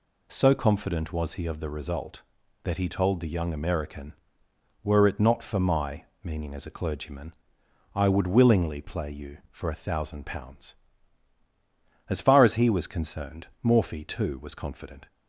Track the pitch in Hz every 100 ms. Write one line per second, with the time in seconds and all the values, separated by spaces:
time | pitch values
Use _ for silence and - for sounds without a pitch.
0 | _ _ _ - 135 135 113 101 - 85
1 | 80 85 82 - 82 78 78 76 73 82
2 | - - _ _ _ _ 92 85 90 -
3 | 95 92 82 85 85 76 80 85 73 -
4 | 71 - _ _ _ _ _ _ 101 104
5 | 101 98 107 117 - 101 92 80 71 73
6 | _ _ 85 78 76 71 - - 85 76
7 | - 69 78 _ _ _ _ _ _ 101
8 | 101 98 92 104 127 101 82 73 - 85
9 | 76 73 71 71 _ - 85 76 - 80
10 | 76 73 71 76 65 - - - _ _
11 | _ _ _ _ _ _ _ _ _ _
12 | _ 98 - 139 117 - 120 95 - 87
13 | 80 - 69 76 - _ 117 117 - 80
14 | 78 - 98 65 73 - 76 71 71 69
15 | - _